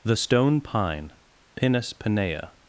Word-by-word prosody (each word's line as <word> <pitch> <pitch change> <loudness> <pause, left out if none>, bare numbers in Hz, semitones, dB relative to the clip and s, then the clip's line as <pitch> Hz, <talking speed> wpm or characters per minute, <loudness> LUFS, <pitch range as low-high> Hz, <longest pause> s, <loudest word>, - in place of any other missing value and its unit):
The 115 0 +1
Stone 140 +6 +3
Pine 80 - -4 0.4
(Pinus 125 -1 +1
pinea). 100 -7 -3
115 Hz, 110 wpm, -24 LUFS, 95-125 Hz, 0.4 s, Stone